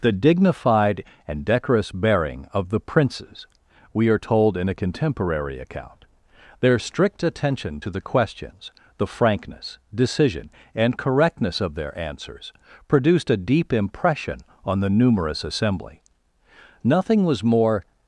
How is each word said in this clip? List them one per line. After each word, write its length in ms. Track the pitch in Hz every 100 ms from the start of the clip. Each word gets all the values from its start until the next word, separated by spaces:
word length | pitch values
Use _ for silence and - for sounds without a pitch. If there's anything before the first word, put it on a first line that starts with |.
"The 100 | 120
dignified 920 | 98 139 175 190 - 127 110 104 101 - _ -
and 180 | 76
decorous 460 | 73 123 - 113 -
bearing 560 | 92 110 98 76 65 69
of 160 | 101 92
the 100 | 107
Princes," 680 | - 165 135 - - - - _ _ _ _
we 160 | 107 113
are 80 | 107
told 400 | - 110 107 90
in 100 | 95
a 60 |
contemporary 840 | - 95 - 156 - 90 78 71 65
account, 460 | 64 - 62 _ _ _ _ _ - _
"their 200 | 127 123
strict 420 | - - 196 -
attention 580 | 175 - 143 131 92 73
to 120 | 107
the 100 | 92
questions, 680 | - 131 107 - 58 _ - _ _ _
the 100 | 101
frankness, 680 | - 117 101 - 64 - - _
decision, 580 | 104 127 - 147 82 - - _
and 240 | 113 113 123
correctness 640 | 139 131 165 - 104 -
of 160 | 92
their 220 | 76 71 87
answers, 540 | 80 71 - 60 - _ _ - _
produced 420 | 143 135 175 -
a 80 | 110
deep 360 | 90 151 165
impression 640 | 117 101 - 175 147 - 64 - _
on 160 | - 95
the 100 | 98
numerous 540 | 104 127 107 78 76
assembly. 580 | - - 110 92 55 - _ _ _ _ _ - - _
Nothing 440 | 113 170 185 220
was 180 | 180 127
more 420 | 113 117 113 107 - _